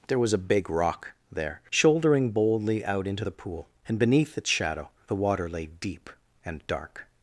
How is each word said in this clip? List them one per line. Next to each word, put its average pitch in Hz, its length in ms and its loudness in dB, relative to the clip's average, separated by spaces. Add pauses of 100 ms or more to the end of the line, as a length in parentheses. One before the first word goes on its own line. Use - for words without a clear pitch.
There 135 120 2
was 113 140 4
a 92 160 -2
big 101 180 4
rock 82 460 -2 (180)
there, 76 380 -6
shouldering 151 640 4
boldly 110 520 2
out 98 220 -2
into 101 180 -4
the 98 120 -4
pool, 82 360 -12 (200)
and 113 100 -2
beneath 135 400 4
its - 100 -6
shadow 78 420 -4 (180)
the 104 80 -2
water 95 320 0
lay 82 220 -8 (100)
deep 90 280 -8 (360)
and 80 240 -10
dark. 78 400 -8 (140)